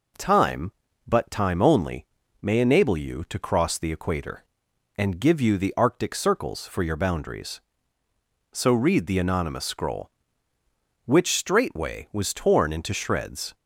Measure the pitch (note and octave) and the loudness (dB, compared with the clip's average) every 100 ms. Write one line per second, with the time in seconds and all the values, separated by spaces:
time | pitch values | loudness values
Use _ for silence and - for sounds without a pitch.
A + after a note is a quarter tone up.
0 | _ - - G3+ E2 B1+ F2 _ _ _ | _ -12 2 4 4 0 -8 _ _ _
1 | - A#2 - - F#2+ F2 B2+ C#3 C#2+ B1+ | 0 0 0 -2 0 4 4 4 0 -8
2 | _ _ _ _ G2 A2+ B2 D3+ D3 E2 | _ _ _ _ -2 2 4 4 4 0
3 | C#2 B1+ - - - F#2 E2+ - E2 D#2 | -2 -8 -8 -8 0 0 2 -2 -4 -4
4 | - D2+ - - _ _ _ _ _ - | -4 -4 -6 -14 _ _ _ _ _ -4
5 | G2+ F2 C3+ E3 A#2 G2 F#2+ - A#2+ _ | -2 2 2 4 2 2 0 2 0 _
6 | G#2+ - G3 G3 B1+ - - - E2 D#2 | -8 -2 -2 -2 -6 -10 -8 -4 -2 0
7 | F#2 E2 C#2 G#1 - - _ _ _ _ | -2 -2 -6 -10 -12 -14 _ _ _ _
8 | _ _ _ _ _ - B2+ A#2+ C#3 F#3 | _ _ _ _ _ -2 2 4 4 2
9 | F2 F#2 F2+ F#2 E2+ C2 - - D2+ G#1 | 0 0 2 0 -2 -6 -8 -6 -6 -6
10 | G1+ _ _ _ _ _ _ _ _ _ | -12 _ _ _ _ _ _ _ _ _
11 | - D3+ F3 - - G3 B3+ - C#2+ G#1+ | 2 2 4 -4 0 0 0 -4 -6 -8
12 | - G#2 F#2+ - F#3+ F3 D#2 D#2 - - | -8 -4 -4 0 4 4 4 -2 -4 -6
13 | - F2+ G#1 A#1+ - _ | -2 -4 -4 -10 -12 _